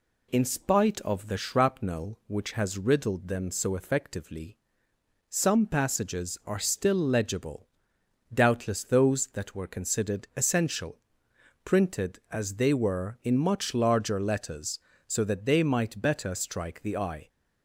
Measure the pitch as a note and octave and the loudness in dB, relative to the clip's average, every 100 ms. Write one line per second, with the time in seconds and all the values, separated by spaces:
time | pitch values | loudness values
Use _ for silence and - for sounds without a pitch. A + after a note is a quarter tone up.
0 | _ _ _ B2 A#2+ - - G3 G#3+ - | _ _ _ 0 0 -2 2 4 4 0
1 | - G2 G#2 F#2+ - B2+ C3 - F#2+ E2 | -4 -4 -2 -6 0 2 2 2 -4 -4
2 | F2+ A2+ - G#2 - - G2+ G2 G2+ D3 | -8 -12 -6 -6 -4 -4 -2 -2 2 2
3 | A#2 F#2 F2+ F#2+ F#2 - G2 F#2 - C#3+ | 2 -4 -4 -4 -4 -2 -2 -4 -2 -4
4 | - F#2 - D#2+ D#2+ - _ _ _ _ | -4 -12 -10 -12 -12 -16 _ _ _ _
5 | _ _ _ - F#3+ A3 G#3+ D3+ C3+ - | _ _ _ -2 2 2 2 0 0 -2
6 | G2 F2+ F2+ - - G#2 - - G3 F#3+ | -4 -6 -6 -10 -8 -4 -4 0 2 2
7 | D3 B2 G#2+ F#2 E2 C#2+ _ _ _ _ | 2 2 2 -4 -6 -14 _ _ _ _
8 | _ _ _ A#2 A#2+ A#2 - G2 - B2+ | _ _ _ 4 4 4 -2 -8 2 4
9 | C3+ C3+ - - G2 G2 F#2 - F#2 - | 6 2 -4 -6 -8 -8 -8 -6 -2 -2
10 | G#2 G2+ - - - F3 E3 - E2 - | -2 -4 -6 -2 0 2 0 -2 -8 -14
11 | _ _ _ _ _ _ - F#3+ F#3 - | _ _ _ _ _ _ 2 4 4 0
12 | F2+ - _ A2 G2+ G2 C3 C#3 G#2+ F#2 | -4 -6 _ -6 -6 0 2 4 2 0
13 | F#2+ A#2+ A#2+ B2+ E3 G3 - B2 A2+ A#2 | -4 -6 0 2 2 0 -2 2 4 4
14 | A2 G2+ G2 G#2 - D2+ D2+ - _ _ | 2 -2 0 -2 -4 -10 -8 -10 _ _
15 | _ - G#2 G2 G#2+ D#3+ D#3 B2 A2+ G#2 | _ -2 0 -2 2 2 4 2 0 -2
16 | C#3+ D3+ G2 F2+ - F#2 E2+ - G#2+ G2 | -2 -2 -4 -6 -6 -6 -8 -6 -4 -2
17 | F#2 D#2 D2+ _ _ _ | -4 -6 -14 _ _ _